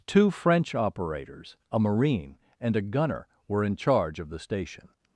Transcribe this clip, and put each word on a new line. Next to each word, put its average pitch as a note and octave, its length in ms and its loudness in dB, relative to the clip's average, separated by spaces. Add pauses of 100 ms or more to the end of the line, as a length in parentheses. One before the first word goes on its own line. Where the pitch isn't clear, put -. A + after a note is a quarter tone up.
Two G3+ 240 6
French E3+ 440 2
operators, E2+ 800 -4 (140)
a A#2 80 0
marine G#2+ 580 2 (220)
and A#2 160 -2
a A2 60 0
gunner, G#2 460 -4 (200)
were G#2 160 0
in G2+ 120 0
charge F#2 440 0
of D#2+ 100 -10
the G2+ 100 -10
station. - 500 -8 (260)